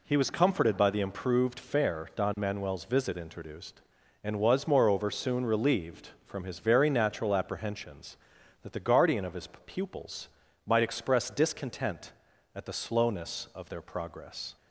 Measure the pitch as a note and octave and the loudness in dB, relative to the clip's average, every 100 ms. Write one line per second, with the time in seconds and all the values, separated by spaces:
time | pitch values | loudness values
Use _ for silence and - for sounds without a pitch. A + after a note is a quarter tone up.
0 | _ C#3+ B2+ - F#3 F#3+ A#2+ G2 G2+ G2+ | _ 2 2 4 2 4 2 4 4 4
1 | G2 - C3 B2 B2+ B2 - D3 B2+ D#2+ | -2 -2 0 2 2 -2 -2 0 0 -2
2 | D#2+ - G#2 G#2 G2+ G2+ G2 F#2+ - C3 | -8 -2 -2 0 -2 -2 -2 -4 -2 -2
3 | C3 F2+ E2 E2+ D#2 D#2 - - _ _ | 0 -6 -8 -12 -12 -12 -16 -20 _ _
4 | _ _ G#2 G#2+ G#2+ C3+ D#3+ C#3 A2+ G2 | _ _ -4 2 4 4 4 4 6 4
5 | G#2 - C3 B2 B2 G#2+ C3 A#2 E2 E2+ | 0 -4 -2 -2 0 2 2 0 -4 -14
6 | - - _ G2 F2+ F2 A2+ B2 D3+ C3 | -20 -20 _ -8 -8 -4 4 4 4 2
7 | G#2+ - A2 G2 - G2 F#2+ - - C#2+ | 0 0 0 0 0 -6 -6 -8 -12 -16
8 | - - _ _ - _ - G2+ F#2 B2 | -18 -20 _ _ -20 _ -10 -6 2 4
9 | E3+ A#2 F#2 F2 - - - - F#3+ D2 | 4 2 -4 -6 -12 -18 -10 -6 -6 -8
10 | - - - _ _ _ - A#2 A#2 - | -12 -14 -16 _ _ _ 2 2 2 -2
11 | - B2+ - G#2+ D#3 - C3+ - A#2+ E2+ | 2 2 2 0 0 0 -8 -4 -4 -4
12 | - _ _ _ _ - - - - A#2 | -14 _ _ _ _ -12 -10 -10 -2 2
13 | A#2+ G2 E2 - - - F2+ F2 - F2+ | 2 0 -8 -10 -12 -12 -10 -10 -8 -8
14 | E2 D#2 C#2+ - - - _ | -6 -10 -14 -12 -14 -16 _